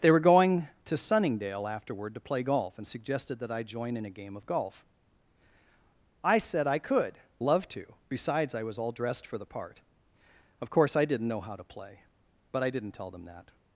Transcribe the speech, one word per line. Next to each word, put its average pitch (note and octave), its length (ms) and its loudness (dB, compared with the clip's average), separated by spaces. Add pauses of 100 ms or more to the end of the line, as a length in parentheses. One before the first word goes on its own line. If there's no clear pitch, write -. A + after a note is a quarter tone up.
They E3 100 10
were D#3+ 80 8
going F3 480 8 (180)
to D#3+ 120 -2
Sunningdale G#2 680 0
afterward G#2+ 480 -8
to A#2 40 -10
play C3 220 -4
golf B2 380 -2
and G#2 80 -12
suggested C3 500 -6
that A2+ 140 -8
I A2+ 100 -4
join A#2 340 -6
in A2 100 -6
a G#2 40 -8
game G2 260 -12
of G2+ 120 -14
golf. C3 360 -4 (1400)
I G#3 160 4
said D#3+ 260 -2
I C#3+ 140 2
could E3 400 -2 (200)
love D#3 300 2
to, - 260 -12 (140)
besides D3 460 -2
I A2 80 -4
was A2 160 -8
all A#2 120 -4
dressed A#2+ 340 -4
for - 120 -8
the G2 80 -10
part. - 380 -12 (760)
Of A#2+ 120 -10
course, D3+ 240 4
I D3+ 100 4
didn't A#2+ 220 -2
know A2+ 140 -2
how G2+ 140 -10
to F2+ 80 -16
play, G2 380 -18 (500)
but C3 120 -2
I C3 60 2
didn't A2 220 -4
tell F#2 200 -10
them F2 140 -14
that. F2 260 -18 (240)